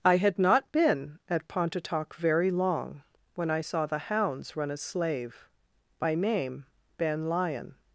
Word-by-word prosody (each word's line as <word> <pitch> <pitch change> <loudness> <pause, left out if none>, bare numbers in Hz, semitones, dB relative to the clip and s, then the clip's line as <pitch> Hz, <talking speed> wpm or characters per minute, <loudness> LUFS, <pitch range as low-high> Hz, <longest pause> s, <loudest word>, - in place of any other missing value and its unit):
I 180 -1 +8
had 200 0 +2
not 190 +9 +5
been 150 - +2
at 165 -2 -1
Pontotoc 170 -3 -2
very 170 +2 +3
long 180 -5 -1 0.3
when 170 -2 -2
I 160 0 +1
saw 160 0 -1
the 150 +3 -4
hounds 210 -10 -1
run 150 -2 -3
a 145 - -4
slave, 145 -6 -4 0.5
by 160 -1 +1
name 160 - -1 0.3
Ben 160 -1 -1
Lyon. 170 -6 -2
165 Hz, 150 wpm, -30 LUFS, 150-180 Hz, 0.5 s, I